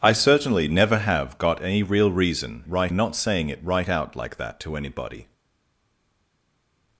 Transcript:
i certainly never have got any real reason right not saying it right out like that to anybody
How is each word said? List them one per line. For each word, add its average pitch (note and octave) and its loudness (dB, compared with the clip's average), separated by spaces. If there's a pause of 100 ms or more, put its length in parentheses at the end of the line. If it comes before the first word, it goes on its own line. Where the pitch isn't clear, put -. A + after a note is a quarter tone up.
i A2 6
certainly B2+ 4
never G2+ 4
have F2+ -2
got E2 0
any G2 0
real G2+ 2
reason C#2+ -2
right F2+ -2
not G2+ -2
saying F2 -2
it C#2+ -8
right F2+ -2
out D#2 -4
like A#1+ -10
that A#1 -10
to D2+ -8
anybody B1 -10 (1700)